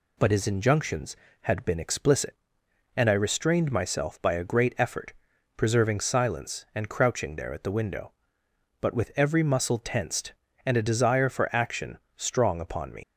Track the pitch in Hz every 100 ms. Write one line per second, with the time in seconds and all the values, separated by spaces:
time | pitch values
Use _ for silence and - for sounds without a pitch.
0 | _ _ 110 104 107 98 117 151 - 80
1 | 65 - _ _ - - - 82 76 -
2 | 143 139 - _ _ _ _ _ _ -
3 | 113 101 104 - 160 170 160 104 90 -
4 | 78 - 95 87 87 120 123 - 120 -
5 | - - _ _ _ - 113 120 110 101
6 | - 127 123 76 65 - - 107 107 -
7 | 127 - 71 76 62 69 101 107 110 73
8 | - _ _ _ _ _ _ _ 110 123
9 | 104 - 143 160 156 131 - 120 - 117
10 | 82 - - _ _ _ - 120 107 113
11 | 117 131 135 - - 117 117 - 60 -
12 | _ _ - 123 113 85 80 85 69 55
13 | -